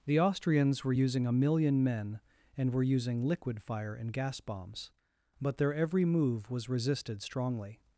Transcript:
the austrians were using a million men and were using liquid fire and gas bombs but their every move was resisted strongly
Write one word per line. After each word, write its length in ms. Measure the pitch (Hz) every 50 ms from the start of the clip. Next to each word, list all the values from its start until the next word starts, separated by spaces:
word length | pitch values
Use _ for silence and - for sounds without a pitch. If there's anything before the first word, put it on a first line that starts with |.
| _
the 140 | 143 147 156
austrians 640 | 170 196 190 - - 175 156 147 139 139 135 - -
were 100 | 131
using 360 | 127 127 131 131 123 135 123
a 60 | 120 123
million 500 | 127 135 147 160 160 156 147 139 135 131
men 380 | 131 120 110 104 104 107 107 _ _ _ _ _ _ _
and 160 | - 131 127 120
were 100 | 131 131
using 420 | 131 135 127 117 123 120 117 120
liquid 360 | 143 170 - - 127 117 107
fire 340 | - - 113 107 107 104 107
and 180 | 120 113 113 110
gas 280 | 131 131 135 127 -
bombs 500 | _ - 104 95 90 98 107 - - - _ _ _ _ _ _ _ _ _ _
but 160 | 131 143 131
their 160 | - 147 143 147
every 320 | 151 165 160 180 190 180
move 440 | 170 170 165 147 127 117 110 104 120
was 200 | 127 123 110 127
resisted 520 | 127 123 113 135 143 - - - 110 98
strongly 580 | - - - 131 123 127 123 113 101 101 110 _ _ _ _